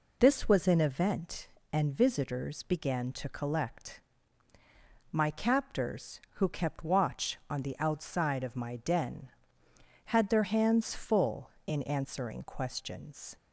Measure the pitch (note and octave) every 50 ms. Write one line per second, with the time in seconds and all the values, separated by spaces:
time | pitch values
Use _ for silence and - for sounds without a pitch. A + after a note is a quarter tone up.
0 | _ _ _ _ - C4+ C#4+ - - - G#3 F#3 - F#3 F3 E3 D#3 C#3+ C3 -
1 | F3 G#3 D3 - E3 - - - - - - _ _ _ - D#3 D3+ D3 C3+ -
2 | - C4 - - C3+ - B2+ B2+ C3+ C#3+ D3+ - - _ F3+ E3+ - C#3 C3 B2
3 | B2 B2+ B2+ - - C3 - - D3 C#3+ D3+ D#3+ C3+ A2+ - - - - - -
4 | _ _ _ _ _ _ _ _ _ _ - - _ _ _ - - - - -
5 | _ - - D#3 D3+ D3+ D3+ - - A3+ B3+ C#4 - _ - D3 B2 C3 - -
6 | - - - - - _ _ - G3+ F3+ - - F3+ D#3 - - - D#3 F3+ G3
7 | F3 B2 A#2 - - - - - _ - D3 C#3+ C3 C#3 C3 - D#3 D#3 D#3 D3
8 | - - - F3+ E3 D3+ C#3 C3 B2+ B2 - B2+ A#2+ A#2 B2 A#2+ - - F3 F3
9 | C#3 B2 - - C3+ B2+ _ _ _ _ _ _ _ _ _ - - _ _ _
10 | _ - - A3+ G#3+ G3+ A#3 A3 G#3 F#3 G#3 A3 A3 A3+ A3+ A#3 A3 - - -
11 | - - A3+ G3+ D3 A2+ - - A#2 - _ - _ - D#3 C#3+ - - D3 C#3
12 | C3+ - - - B2+ A2+ A2+ B2 C3 - - - C3+ B2 - - - - G#2 -
13 | - D3 D3 - - - - _ _ _